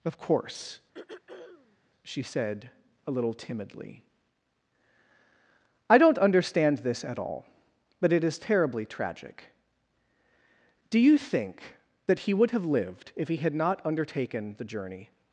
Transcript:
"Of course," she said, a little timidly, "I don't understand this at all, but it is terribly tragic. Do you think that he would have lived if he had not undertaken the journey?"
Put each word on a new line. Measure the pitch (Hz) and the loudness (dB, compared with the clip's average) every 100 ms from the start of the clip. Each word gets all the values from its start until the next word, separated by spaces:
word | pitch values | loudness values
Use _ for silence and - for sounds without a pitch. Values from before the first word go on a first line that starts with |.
"Of | 170 - | -6 -8
course," | - 151 - - - - _ - - 427 _ 381 - 339 240 _ _ _ | 0 0 0 -14 -16 -18 _ -20 -16 -18 _ -20 -20 -20 _ _ _ _
she | - - | -12 -10
said, | 123 139 107 104 - _ _ _ - | -6 -4 -4 -6 -12 _ _ _ -6
a | |
little | 127 117 | -2 -4
timidly, | 113 - 117 101 - - 117 _ _ _ _ _ _ _ _ _ _ _ _ _ _ _ _ _ _ _ | -4 -10 -10 -10 -14 -16 -18 _ _ _ _ _ _ _ _ _ _ _ _ _ _ _ _ _ _ _
"I | 240 | 8
don't | 320 277 | 8 6
understand | 196 185 - 170 151 135 | 4 4 2 2 2 2
this | 120 117 | -2 -4
at | 131 113 | -6 -6
all, | 92 - - _ _ _ _ _ | -6 -8 -12 _ _ _ _ _
but | 175 | 2
it | 170 | 2
is | 160 147 | 0 -4
terribly | - 202 151 117 110 | 0 2 2 -2 -8
tragic. | - 98 82 - - - _ _ _ _ _ _ _ _ _ _ _ _ _ _ | -6 -6 -6 -16 -20 -20 _ _ _ _ _ _ _ _ _ _ _ _ _ _
Do | 226 | 4
you | 254 302 | 6 6
think | - 151 98 - - - _ _ - | 2 -4 -4 -12 -20 -20 _ _ 0
that | 185 | 0
he | - | 0
would | 196 233 | 2 2
have | 233 170 | 2 0
lived | 135 90 90 - - | 0 -2 -10 -14 -8
if | 160 | -6
he | 160 | -2
had | 156 | -2
not | 147 165 196 156 | 0 -2 -2 -4
undertaken | 156 151 143 123 117 107 104 | -4 -4 -4 -4 -6 -8 -12
the | |
journey?" | 110 107 95 95 - _ _ | -10 -8 -10 -12 -18 _ _